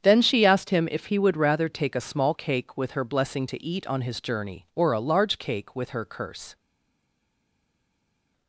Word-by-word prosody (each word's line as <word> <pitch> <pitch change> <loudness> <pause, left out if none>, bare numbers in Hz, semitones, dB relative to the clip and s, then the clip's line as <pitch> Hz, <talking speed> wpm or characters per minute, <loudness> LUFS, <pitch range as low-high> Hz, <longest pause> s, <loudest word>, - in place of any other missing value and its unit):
Then 205 +4 +8
she 235 -2 +6
asked 195 +1 +5
him 165 -3 +2
if 155 - -5
he 205 -1 0
would 195 -4 +3
rather 155 +2 +2
take 145 -4 -4
a 125 - -1
small 140 +5 0
cake 135 -7 -4
with 130 -2 -3
her 135 - -2
blessing 135 +1 -2
to - - -9
eat 180 +4 -5
on 135 -1 -2
his 120 -1 -5
journey, 100 -7 -6
or 170 -2 +3
a 110 - 0
large 185 - +2
cake 100 - -6
with 125 -2 -6
her 115 -3 -5
curse 90 - -11
145 Hz, 190 wpm, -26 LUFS, 125-180 Hz, -, Then